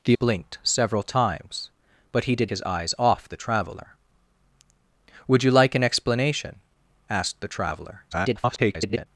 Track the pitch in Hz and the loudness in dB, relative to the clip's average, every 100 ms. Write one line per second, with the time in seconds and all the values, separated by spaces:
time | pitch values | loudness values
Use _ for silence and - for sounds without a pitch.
0 | - 120 117 98 - - - - 113 107 | 4 2 2 -2 -6 -8 -4 0 0 -2
1 | - 131 113 82 - - - _ _ _ | -2 0 0 -2 -10 -14 -16 _ _ _
2 | _ 120 123 120 110 95 - 87 85 - | _ -2 0 0 -2 -2 -4 -4 -6 0
3 | 120 98 - 95 - 110 - - - _ | 2 2 -4 -12 -4 -2 -2 -10 -18 _
4 | _ _ _ _ _ _ _ _ _ _ | _ _ _ _ _ _ _ _ _ _
5 | _ - - 131 131 131 131 131 123 - | _ -16 2 4 6 6 6 4 2 0
6 | - 120 143 143 - - _ _ _ _ | 0 0 0 -2 -8 -16 _ _ _ _
7 | _ 101 90 - - - 85 78 - - | _ -4 -4 -8 -10 -4 -4 -6 -12 -16
8 | _ - 98 117 123 - 113 85 101 98 | _ -2 -2 0 -2 2 0 0 -2 -4
9 | - | -6